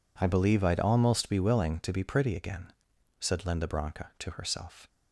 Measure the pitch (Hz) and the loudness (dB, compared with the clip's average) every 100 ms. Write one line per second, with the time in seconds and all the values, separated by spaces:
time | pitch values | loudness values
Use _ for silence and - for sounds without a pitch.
0 | _ - 95 92 98 107 92 87 98 120 | _ -2 2 4 4 4 4 2 4 4
1 | 120 113 - 98 95 120 80 82 - 92 | 4 2 0 0 2 2 0 -2 -4 -4
2 | 95 139 131 85 - 85 82 _ _ _ | 0 0 0 -4 -6 -10 -12 _ _ _
3 | _ _ - 90 87 85 82 78 76 - | _ _ -4 -2 -2 -4 -2 -4 -4 -8
4 | - _ - - - - - - - _ | -14 _ -10 -8 -8 -8 -10 -18 -20 _
5 | _ | _